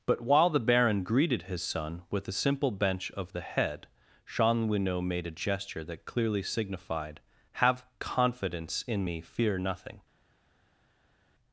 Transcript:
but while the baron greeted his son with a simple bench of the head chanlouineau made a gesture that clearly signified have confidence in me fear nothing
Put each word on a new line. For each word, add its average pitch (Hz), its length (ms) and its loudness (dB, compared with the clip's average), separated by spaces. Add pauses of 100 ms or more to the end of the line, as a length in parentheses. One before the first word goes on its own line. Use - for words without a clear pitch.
but 120 140 2
while 143 280 6
the 151 100 2
baron 117 440 4
greeted 120 400 2
his 90 180 -4
son 82 480 -4
with 98 180 -2
a 101 40 -6
simple 139 400 0
bench 95 400 -2
of 95 220 -8
the 90 80 -4
head 82 460 -4 (380)
chanlouineau 107 760 2
made 90 260 -2
a 85 40 -6
gesture 95 520 -4
that 82 220 -10
clearly 110 360 0
signified 85 800 -6 (340)
have 127 320 0 (140)
confidence 90 880 -2
in 101 180 0
me 85 160 -2
fear 104 380 -2
nothing 92 420 -6 (1500)